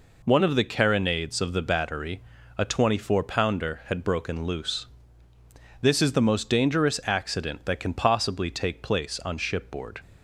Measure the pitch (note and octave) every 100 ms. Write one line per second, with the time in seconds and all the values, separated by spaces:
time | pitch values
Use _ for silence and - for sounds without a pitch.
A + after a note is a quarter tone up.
0 | - - - C#3 F#3 C3+ A2 - A2 G#2
1 | F#2 E2+ D#2+ - F2+ F2+ E2+ E2+ D#2 D#2
2 | D2+ F#2 - - - - - - A#2 G#2
3 | - G2+ F2+ - A2 F#2+ E2 D#2 - F2+
4 | F#2+ E2+ - E2 E2 F2 - - - -
5 | - - - - - - - - B2+ D3
6 | D3 B2+ A2+ G#2+ - A#2 C3+ D#3+ D3+ -
7 | - F#2+ - G2 E2 D2 - F2+ F#2 -
8 | A2+ A2+ - F2+ F2 - F#2 - - G2
9 | D2 - F#2 D#2+ - F#2 - C#2+ A#1 -
10 | - -